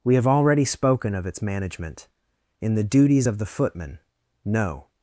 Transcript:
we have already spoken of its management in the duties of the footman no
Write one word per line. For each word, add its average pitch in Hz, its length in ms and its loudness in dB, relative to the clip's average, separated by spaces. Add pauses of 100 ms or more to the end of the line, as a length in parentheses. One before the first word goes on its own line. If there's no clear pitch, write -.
we 123 120 4
have 123 100 2
already 143 400 4
spoken 127 480 -2
of 92 140 -4
its 90 160 -8
management 95 640 -8 (520)
in 110 140 -2
the 107 100 0
duties 135 440 4
of 110 120 -2
the 104 80 -4
footman 87 540 -6 (460)
no 101 440 -4 (140)